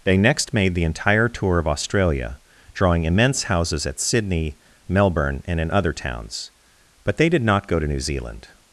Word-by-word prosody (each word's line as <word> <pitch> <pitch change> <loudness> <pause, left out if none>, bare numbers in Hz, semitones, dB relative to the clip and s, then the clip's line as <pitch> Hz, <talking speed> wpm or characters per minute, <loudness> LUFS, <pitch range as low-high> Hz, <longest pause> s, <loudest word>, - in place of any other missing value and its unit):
They 95 -1 +4
next 115 +10 +3
made 95 -5 +2
the 90 - 0
entire 105 +8 +2
tour 95 -6 0
of 80 - -3
Australia, 75 -2 -1 0.3
drawing 85 -3 +2
immense 120 +11 +3
houses 85 -3 -1
at - - -7
Sydney, 85 - -1 0.3
Melbourne, 85 -8 +1
and 85 -2 -3
in 80 0 -3
other 100 0 +1
towns, - - -8 0.5
but - - -2
they 155 +2 +5
did 170 -7 +2
not 100 -2 +2
go 85 - 0
to 75 - -3
New 70 -2 -4
Zealand. 65 -3 -7
85 Hz, 180 wpm, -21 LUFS, 80-100 Hz, 0.5 s, they